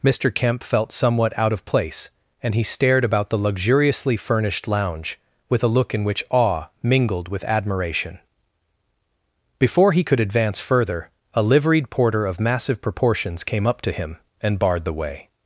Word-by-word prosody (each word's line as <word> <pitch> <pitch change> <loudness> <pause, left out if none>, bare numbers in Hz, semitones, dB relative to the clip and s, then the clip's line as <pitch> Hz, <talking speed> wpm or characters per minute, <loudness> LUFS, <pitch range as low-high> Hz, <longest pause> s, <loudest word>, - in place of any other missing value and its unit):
Mister 135 -2 +3
Kemp 120 -1 -1
felt 110 - -1
somewhat 115 -2 +3
out 110 0 +1
of 100 - -6
place, - - 0 0.3
and 115 -3 -3
he 115 - +1
stared 130 +3 +4
about 105 -3 0
the 110 - 0
luxuriously 120 +6 +2
furnished 110 -5 -2
lounge 95 -7 -3 0.3
with 125 -1 0
a 115 -2 +2
look 130 0 +1
in 105 - -2
which 105 0 -1
awe 105 -11 +2 0.2
mingled 120 -9 +1
with 100 -1 -6
admiration. 95 -6 -3 1.4
Before 180 +10 +5
he 180 +2 +2
could 140 -6 +1
advance 110 -1 +1
further, 115 -10 -1 0.2
a 115 - +2
liveried 150 +4 +3
porter 110 -4 +1
of 95 -2 -5
massive 120 +1 0
proportions 105 -5 -1
came 105 0 -2
up 120 - -1
to - - -2
him 85 -1 -8 0.2
and 105 -2 -1
barred 85 -3 0
the 80 - -3
way. 75 -3 -8
110 Hz, 165 wpm, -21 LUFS, 100-125 Hz, 1.4 s, Before